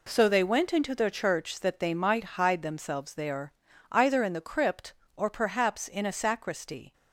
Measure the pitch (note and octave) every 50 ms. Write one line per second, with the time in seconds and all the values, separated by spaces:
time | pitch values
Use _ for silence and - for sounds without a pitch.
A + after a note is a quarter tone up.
0 | _ - - - A3+ G#3 G3+ G3 F#3 F#3 A3+ C4+ F#4 F4 F4 D#4+ C#4+ - C4 -
1 | A3+ G3+ - - - G3+ F3+ D#3+ - - - - - F#3 F3 _ F3+ E3+ E3 E3+
2 | F#3 G3 A3 A3+ A3 - - - F3+ F3+ F#3 F3 D#3+ D#3 D#3 D3+ - - D3 C#3
3 | C#3 - - - D3+ D3 C#3 C#3 C#3+ D3 _ _ _ _ - - - _ - A3+
4 | B3+ C#4 C4+ C4 A3+ F#3+ F3 D#3+ - - - D#4 D4 G#3 - - - - - _
5 | _ _ _ - G3 G#3+ - - A#3 G3 F#3 B3 A#3+ G#3+ G3+ - - - - G3+
6 | G#3 G3+ - - - G#3+ A3+ A#3 - F#3+ D#3 - - - D3 B2 G2 - _ _
7 | _ _